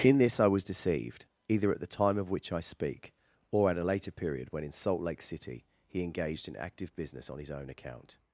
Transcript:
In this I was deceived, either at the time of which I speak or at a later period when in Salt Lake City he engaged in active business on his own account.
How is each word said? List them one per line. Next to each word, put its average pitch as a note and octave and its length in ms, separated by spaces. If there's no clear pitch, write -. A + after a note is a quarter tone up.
In C3+ 140
this A#2+ 240
I G#2+ 80
was G2 160
deceived, D2+ 600
either G2+ 220
at - 100
the F2 40
time G2+ 300
of F#2+ 140
which - 240
I E2 80
speak - 500
or G2+ 180
at F2 60
a E2+ 80
later G2 280
period C#2 380
when D2+ 140
in D2 80
Salt F2+ 300
Lake E2 180
City - 460
he F2+ 180
engaged D#2+ 440
in C#2 80
active E2+ 400
business C#2 340
on C#2 80
his D2 120
own C#2+ 180
account. B1+ 500